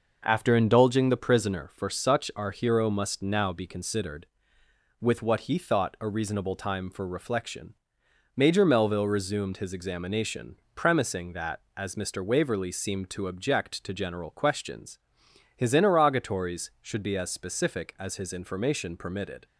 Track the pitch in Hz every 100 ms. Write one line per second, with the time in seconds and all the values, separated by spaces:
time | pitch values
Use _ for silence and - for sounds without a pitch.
0 | _ _ 110 110 - 117 113 117 127 131
1 | 131 123 - 123 104 92 - _ 98 -
2 | 131 147 - - 101 - 120 113 110 101
3 | 98 - 98 104 98 87 90 90 - 113
4 | 92 73 - _ _ _ _ _ _ _
5 | 117 117 110 110 - 175 - 107 92 -
6 | 110 104 104 104 95 92 104 95 92 -
7 | 95 87 - 117 - - - _ _ _
8 | _ _ _ - 143 180 190 120 107 104
9 | 104 104 92 104 98 95 95 92 92 90
10 | 98 107 107 - 58 - _ - 170 165
11 | - 92 87 87 82 71 _ - 98 -
12 | 95 98 92 131 151 104 92 - - 98
13 | 92 - 95 90 131 123 - - - 98
14 | 92 87 80 - 147 - - 58 - -
15 | _ _ _ _ _ _ 123 143 202 170
16 | 147 127 - 98 90 87 - _ - 113
17 | 101 98 90 - 90 - 175 92 80 _
18 | 98 - 95 90 90 95 123 147 90 85
19 | 90 95 92 62 _